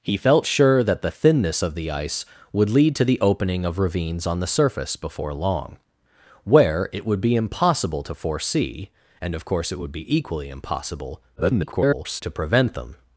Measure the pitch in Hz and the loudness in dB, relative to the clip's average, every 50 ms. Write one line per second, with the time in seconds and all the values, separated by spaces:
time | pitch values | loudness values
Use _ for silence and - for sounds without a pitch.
0 | _ - 101 98 - 131 143 165 - - - - 143 135 135 131 117 104 90 - | _ -2 -4 2 4 4 4 4 4 0 2 4 6 6 6 4 4 2 0 0
1 | - 85 - - - 156 160 143 98 82 78 - 95 85 76 85 80 80 73 71 | -2 -6 -4 4 4 4 6 6 2 0 0 -2 -4 -2 -4 -4 -6 -4 -4 -4
2 | 73 73 - - - _ - - - _ - 101 104 101 113 135 151 156 139 - | -6 -6 -6 -8 -10 _ -20 -20 -20 _ 0 2 2 4 4 4 4 4 4 2
3 | 127 123 127 - 95 101 101 - 101 92 92 90 90 87 85 95 98 87 82 92 | 2 2 2 4 4 2 2 2 0 -2 0 0 -2 -2 0 0 0 0 0 -2
4 | 82 80 82 87 82 87 85 90 90 85 - - 147 135 - - 67 - - - | -2 -2 -4 -4 -2 -2 -2 -2 -2 -2 0 2 2 2 0 -4 -8 -8 -8 -8
5 | - 78 - - 76 73 73 71 85 95 92 76 - - - _ _ _ _ _ | -8 -10 -8 -6 -6 -6 -6 -2 -2 0 0 -2 -4 -8 -16 _ _ _ _ _
6 | _ _ _ _ _ _ - _ _ 101 120 123 113 82 78 82 95 - - 104 | _ _ _ _ _ _ -20 _ _ 6 6 8 8 6 2 -2 -4 -4 -6 -6
7 | - 110 104 95 101 117 120 117 113 101 - - 175 180 151 - - 85 76 71 | -2 -2 0 2 2 2 2 2 0 -2 -2 0 2 2 2 0 -2 -4 -4 -6
8 | 71 - 80 - - 82 76 76 - - - 160 107 64 - - 101 - _ _ | -6 -8 -10 -6 -4 -4 -4 -4 -6 -4 -2 -2 -2 -2 -6 -12 -14 -14 _ _
9 | _ _ _ _ - 90 82 80 - - 98 85 82 - - 73 85 76 71 82 | _ _ _ _ -8 -6 -6 -6 -4 -4 -4 -2 -2 -4 -8 -8 -8 -8 -10 -10
10 | 80 - 143 160 - - 85 76 69 69 67 67 - - 76 - - - 87 69 | -4 -2 -2 -2 -2 -4 -8 -8 -8 -10 -12 -14 -6 -6 -6 -6 -6 -8 -10 -8
11 | - 65 - - _ _ _ - - 92 131 104 76 - - 95 110 143 - 67 | -8 -10 -12 -14 _ _ _ -2 0 0 2 0 0 -2 -2 0 0 0 0 -2
12 | - - - - - 85 - - 80 76 113 127 131 107 - - 62 58 - - | -6 -10 -10 -8 -8 -8 -6 -6 -4 0 2 2 2 0 -2 -8 -12 -12 -16 -20
13 | _ _ _ | _ _ _